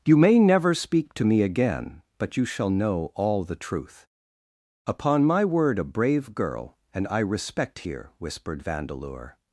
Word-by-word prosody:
You 155 0 +7
may 205 +10 +8
never 185 -4 +6
speak 165 -2 -1
to 125 - -2
me 110 0 +4
again, 100 - -2 0.2
but - - -6
you 130 - +1
shall 100 -4 -3
know 95 -5 -1
all 100 -1 -1
the - - -8
truth." - - -9 0.8
"Upon 145 0 +1
my 170 +7 +4
word, 160 - +1
a 85 - -1
brave 120 - -1
girl, - - -6 0.2
and 95 0 -4
I 105 - -1
respect 105 -1 -4
here," - - -10
whispered 75 -4 -9
Vandeleur. 70 -5 -9
110 Hz, 165 wpm, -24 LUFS, 95-150 Hz, 0.8 s, may